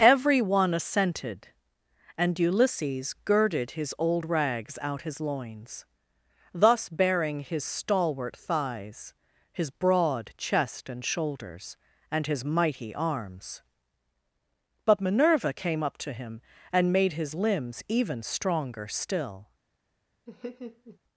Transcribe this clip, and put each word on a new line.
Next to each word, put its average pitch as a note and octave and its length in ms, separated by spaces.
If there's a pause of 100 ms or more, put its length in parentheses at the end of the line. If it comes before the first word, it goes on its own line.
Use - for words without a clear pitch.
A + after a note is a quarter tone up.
Every C4 400
one F#3+ 320
assented, E3 760 (680)
and F3 220
Ulysses E3+ 720
girded G3+ 580
his D3+ 280
old E3 260
rags C#3+ 580
out C#3+ 200
his D#3 180
loins, A#2+ 640 (720)
thus A3 340
baring E3 540
his D3 240
stalwart D#3 680
thighs, B2 800 (380)
his D#3 180
broad E3 680
chest - 500
and B2 160
shoulders, C3+ 720 (340)
and D3+ 180
his C3+ 180
mighty D3+ 500
arms; A#2 680 (1200)
but G#3 160
Minerva G#3+ 500
came D#3 320
up C#3+ 140
to C3+ 160
him A2+ 260 (320)
and F3+ 220
made F#3+ 200
his D3+ 200
limbs D#3+ 560
even F#3 340
stronger C3 640
still. A2 640 (1700)